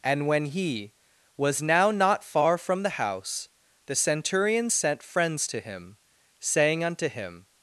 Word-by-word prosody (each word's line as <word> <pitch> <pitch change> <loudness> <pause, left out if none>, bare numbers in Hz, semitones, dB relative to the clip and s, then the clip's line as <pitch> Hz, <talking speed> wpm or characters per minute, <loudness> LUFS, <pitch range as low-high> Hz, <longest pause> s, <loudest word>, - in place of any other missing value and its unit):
And 140 +2 0
when 150 0 +2
he 140 - -5 0.4
Was 140 0 0
now 170 +7 +5
not 205 0 +2
far 165 -3 +2
from 185 +2 -3
the 205 -4 -2
house, 95 -1 -4 0.4
the 140 - -6
centurion 195 - +1
sent 150 -10 +1
friends 165 -4 0
to - - -6
him, 95 -2 -14 0.4
saying 155 +1 +2
unto 170 -1 -2
him. 95 -7 -12
155 Hz, 150 wpm, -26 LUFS, 135-180 Hz, 0.4 s, now